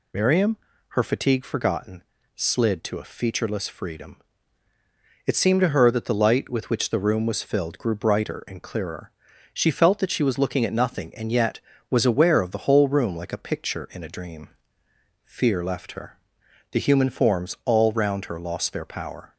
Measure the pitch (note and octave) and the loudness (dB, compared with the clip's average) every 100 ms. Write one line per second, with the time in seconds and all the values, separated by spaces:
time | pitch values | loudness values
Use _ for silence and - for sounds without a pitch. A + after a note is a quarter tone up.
0 | _ G#2 A2 E3+ G#3 A3+ _ _ _ - | _ 0 2 4 2 -2 _ _ _ -2
1 | - - C3+ C3 - C3 G#2 E2+ - F2+ | 0 0 2 0 -2 -2 -2 -2 -8 -16
2 | _ _ _ - - - A2+ F2+ - E2+ | _ _ _ -8 -4 2 2 0 -6 -10
3 | C#2+ - A#2 - G#2+ G#2 - - F2+ D#2+ | -12 -4 -4 -2 -4 -4 -6 -8 -8 -8
4 | D#2+ E2 _ _ _ _ _ _ _ _ | -14 -18 _ _ _ _ _ _ _ _
5 | _ _ - - F#3+ F#3 F3+ C#3+ A#2+ A#2+ | _ _ -4 0 2 2 2 4 4 4
6 | - G#2 G#2+ B2+ - A#2+ - A2 - G#2+ | -2 2 4 4 0 -8 -4 -4 -2 0
7 | G2+ A2 A2+ G#2+ - G#2 E2+ E2+ A2+ G#2 | 0 0 -2 -4 -4 -4 -4 -4 -4 0
8 | A2 G#2 G#2 - - F#2+ - A#2 F2+ E2 | 2 0 0 -8 -12 -16 -8 -6 -6 -8
9 | - _ _ _ _ - D#3+ - E3+ G3+ | -14 _ _ _ _ -2 -2 4 2 4
10 | F#3 - C#3+ B2+ C3+ C#3 A2 A2+ B2 - | -2 0 -2 0 0 0 0 0 -2 -2
11 | D#2+ - A2 A#2+ A2+ - _ - _ B2 | -12 -8 -2 0 0 -4 _ -20 _ 2
12 | A#2+ A2+ E3+ C#3 F2+ G2 - C#3+ C#3+ C#3+ | 2 4 4 4 2 -4 4 4 6 2
13 | A2+ E2 E2+ - - - - E2+ - F2+ | 0 -2 -6 -8 -6 -6 -4 -8 -10 -10
14 | D#2 - F2+ D#2+ D2+ _ _ _ _ _ | -10 -10 -10 -12 -16 _ _ _ _ _
15 | _ _ _ - B2 F#2 F2 F2+ - - | _ _ _ 0 2 2 -2 -6 -8 -14
16 | D#2 _ _ _ _ _ _ A#2+ - C#3 | -14 _ _ _ _ _ _ -2 2 4
17 | C3 - A#2+ F#2 F#2 - - A2+ A2 A2 | 2 2 2 2 -4 -6 2 4 4 2
18 | G#2 G2 - E2+ E2+ E2 - F#2 D#2+ - | 0 -2 -4 -6 -4 -4 -4 -6 -8 -8
19 | D#2+ D2+ - | -8 -10 -16